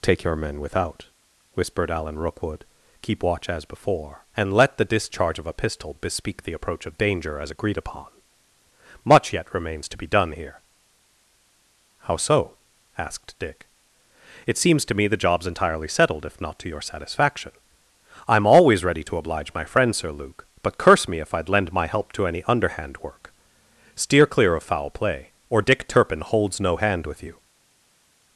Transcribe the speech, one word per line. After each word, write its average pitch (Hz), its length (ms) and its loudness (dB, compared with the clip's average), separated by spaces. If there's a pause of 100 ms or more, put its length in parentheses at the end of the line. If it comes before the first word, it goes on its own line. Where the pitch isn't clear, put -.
"Take - 220 2
your 82 120 -2
men 76 240 -8
without," 82 500 -6 (440)
whispered 87 380 -2
Alan 78 260 -6
Rookwood; 80 480 -6 (360)
"keep - 220 -4
watch 87 260 -2
as 82 160 -6
before, 78 600 -8 (100)
and 98 180 -2
let 120 240 4
the 107 80 2
discharge 92 540 -2
of 78 80 -12
a 82 60 -10
pistol 78 420 -8
bespeak - 480 -8
the 82 100 -8
approach - 320 -8
of 80 120 -14
danger 85 420 -2
as 73 120 -10
agreed 104 260 -4
upon; - 300 -12 (1000)
much 139 280 6
yet 85 200 -8
remains 80 360 -6
to - 80 -14
be 82 100 -12
done 87 240 2
here." 76 300 -14 (1400)
"How - 180 -2
so?" - 400 0 (400)
asked - 400 -12
Dick; - 300 -14 (800)
"it 120 100 -2
seems 160 280 4
to 107 100 -4
me 104 120 2
the 101 100 2
job's 87 300 2
entirely 80 400 -4
settled 78 380 0
if - 160 -12
not 80 180 -10
to 92 100 -10
your 73 120 -10
satisfaction. - 720 -4 (760)
I'm 107 200 4
always 120 360 8
ready 85 200 -2
to - 140 -8
oblige 80 360 -6
my 78 120 -8
friend, 123 280 2
Sir - 180 -6
Luke; 71 360 -14 (160)
but - 140 -2
curse - 320 6
me 85 100 -4
if 76 140 -6
I'd 82 160 -4
lend 95 240 0
my 87 140 0
help 104 260 -4
to 98 140 -2
any 85 160 -4
underhand 85 540 -2
work. - 360 -16 (640)
Steer 143 300 6
clear 101 300 4
of 78 80 -4
foul 73 280 -4
play, 85 420 -6 (160)
or 110 120 2
Dick 127 280 2
Turpin - 340 2
holds 104 380 0
no 90 180 2
hand 95 300 0
with 71 160 -12
you. 82 180 -16 (960)